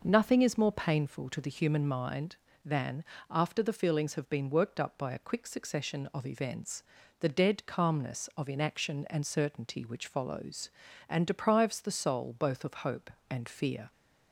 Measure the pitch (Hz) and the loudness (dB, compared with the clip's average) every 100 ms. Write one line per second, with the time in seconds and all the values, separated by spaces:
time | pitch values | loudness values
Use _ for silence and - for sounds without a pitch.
0 | 175 214 208 254 254 - 214 208 - 151 | 6 4 6 6 6 6 2 2 2 2
1 | 143 - 131 - 139 - 156 151 143 127 | 0 -6 -8 -6 -6 0 2 2 2 0
2 | 123 135 160 - _ _ - 143 131 131 | -4 -4 -8 -12 _ _ -2 -2 0 -6
3 | - - - 165 170 - 220 - 180 151 | -12 -18 -4 0 2 2 0 2 2 2
4 | 151 - 139 147 135 156 185 - 139 - | 0 -4 -2 -2 2 2 2 0 -4 -4
5 | 135 127 - 240 - - - 151 - 143 | -6 -6 -4 -6 -4 -10 -4 -4 -4 -6
6 | 139 143 127 127 135 110 - - _ - | -6 -6 -8 -6 -6 -6 -10 -12 _ -20
7 | - _ 165 139 185 202 - - 170 156 | -20 _ -2 4 4 4 -4 0 2 2
8 | 123 - - - 139 139 151 - - 143 | -2 -8 -10 -8 -6 -2 -2 -2 -4 -4
9 | - 156 143 - 147 - 117 139 117 120 | -4 -4 -2 0 0 -2 -10 -10 -8 -10
10 | - 139 131 - 143 143 - _ - - | -6 -4 -4 -6 -8 -12 -14 _ -20 -20
11 | - 165 170 190 - 220 226 - - - | -2 0 0 2 4 6 4 0 -6 -2
12 | 160 127 127 120 147 127 - - 139 117 | -2 -2 -4 -2 -2 0 -6 -6 -6 -6
13 | - - _ 131 117 - 139 127 110 _ | -10 -20 _ -8 -8 -4 -4 -2 -10 _
14 | _ _ _ | _ _ _